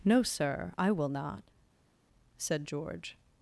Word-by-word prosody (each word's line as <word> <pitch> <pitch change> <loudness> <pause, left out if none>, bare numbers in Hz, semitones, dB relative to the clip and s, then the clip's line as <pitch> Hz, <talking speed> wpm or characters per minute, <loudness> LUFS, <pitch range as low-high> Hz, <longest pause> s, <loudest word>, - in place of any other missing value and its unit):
"No, 235 +5 +8
sir, 145 -10 0
I 185 +3 +5
will 150 -9 +2
not," 140 -7 -5 0.9
said 150 -3 0
George. 145 - -7
150 Hz, 125 wpm, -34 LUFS, 140-185 Hz, 0.9 s, No